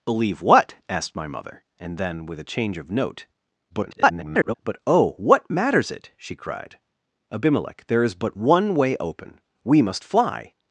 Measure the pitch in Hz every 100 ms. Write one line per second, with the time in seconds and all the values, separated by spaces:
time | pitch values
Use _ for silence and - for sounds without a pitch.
0 | - 113 110 85 90 226 - - - 90
1 | - - 78 62 50 - _ _ 87 85
2 | 92 82 80 78 76 - 110 85 71 107
3 | 104 - - _ _ _ _ 107 - -
4 | - 85 76 78 - 110 - - - 170
5 | 101 - 104 269 _ 170 247 208 110 -
6 | - _ - 92 - 52 - - _ _
7 | _ _ _ 110 156 131 76 - - 117
8 | 120 90 110 98 117 170 208 165 131 -
9 | 82 - - - _ _ 110 151 101 92
10 | - 202 214 57 57 _ _